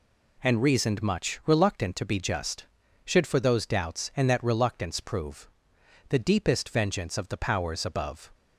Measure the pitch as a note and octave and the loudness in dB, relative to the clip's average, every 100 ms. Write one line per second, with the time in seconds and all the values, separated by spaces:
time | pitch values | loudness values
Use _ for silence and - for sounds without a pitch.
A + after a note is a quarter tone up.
0 | _ _ _ - B2+ A2+ C#3 B2+ A2+ G2+ | _ _ _ -2 0 4 4 4 2 0
1 | G#2 E2+ - - - D#3 G3 - F#2+ - | 0 -2 -4 -4 2 4 4 2 -4 -4
2 | G#2 G2+ F2+ E2 - - - _ _ _ | -4 -2 -2 -4 -6 -10 -14 _ _ _
3 | - F#3 - C#3 B2 A#2+ - G#2 E2 - | 0 2 2 0 2 0 0 -2 -2 -6
4 | - - C3 B2 A#2+ A2+ B2 - F2 - | -8 0 2 2 0 2 0 -2 -8 -6
5 | - G2+ D2 D2 - _ _ _ _ - | -6 -6 -6 -12 -20 _ _ _ _ -20
6 | - C#3 A2 G#3 - B2 - A#2 G#2 G2 | -2 0 2 2 4 0 0 0 0 -2
7 | E2+ - F#2 - - G#2 E2+ D#2+ - - | -6 -6 -6 -6 -2 0 -2 -4 -4 -4
8 | D2 C#2+ - _ _ | -6 -10 -20 _ _